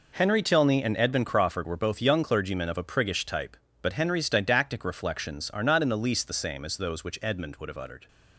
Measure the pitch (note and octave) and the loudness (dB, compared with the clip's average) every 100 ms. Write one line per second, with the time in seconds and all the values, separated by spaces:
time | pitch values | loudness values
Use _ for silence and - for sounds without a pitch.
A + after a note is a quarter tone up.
0 | _ - F#3 A3 - E3 C#3+ C3+ A2 G#2 | _ 0 2 4 4 6 6 4 2 2
1 | B2 C3 A#2 G#2+ F2+ F2+ D#2+ F2 A2 G#2 | 2 2 2 4 2 0 -4 -2 -2 2
2 | B2 D#3 D#3 A2 F#2+ F#2 E2+ E2+ F2 - | 2 2 4 2 2 -2 -2 -4 -2 -2
3 | G2+ E2+ - D#2+ C#2 - _ _ F#2 G2+ | 0 -2 -4 -6 -6 -14 _ _ -4 -2
4 | E3+ F3 - G#2+ G2 B2 C#3 A#2 F#2 - | -2 -2 0 0 2 2 2 -4 -6 -4
5 | F2+ D#2 - D2 - G#2 B2 D#3+ C#3+ G#2+ | -4 -4 -6 -8 -8 -2 2 2 2 0
6 | B2 A#2 - - F2 C#2 D2+ - F2+ D#2+ | 0 -2 -4 -4 -6 -6 -8 -4 -4 -4
7 | F2+ - A2 F#2 D#2 - D2 C#2+ C2 B1+ | -8 -6 -6 -4 -6 -8 -10 -10 -12 -14
8 | - _ _ | -20 _ _